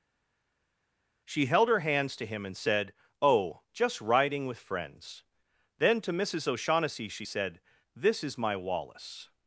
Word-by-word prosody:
She 145 Hz, -2 st, 0 dB
held 225 Hz, -, +5 dB
her 225 Hz, -3 st, +5 dB
hands 140 Hz, -3 st, +1 dB
to -, -, -7 dB
him 105 Hz, -2 st, -7 dB
and 95 Hz, -1 st, -8 dB
said, 100 Hz, +1 st, 0 dB, 0.3 s
"Oh, -, -, +4 dB
just 245 Hz, 0 st, -1 dB
riding 140 Hz, 0 st, +3 dB
with 125 Hz, -3 st, -7 dB
friends." 85 Hz, -9 st, -9 dB, 0.6 s
Then 225 Hz, 0 st, +4 dB
to 185 Hz, -, -3 dB
Missus 175 Hz, -4 st, -2 dB
O'Shaughnessy 145 Hz, -2 st, 0 dB
she 105 Hz, +3 st, -9 dB
said, 95 Hz, -3 st, -4 dB, 0.3 s
"This 220 Hz, -7 st, +1 dB
is 140 Hz, -, -6 dB
my 110 Hz, -4 st, -1 dB
Wallace." 90 Hz, -1 st, -7 dB
130 Hz, 145 wpm, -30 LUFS, 100-160 Hz, 0.6 s, held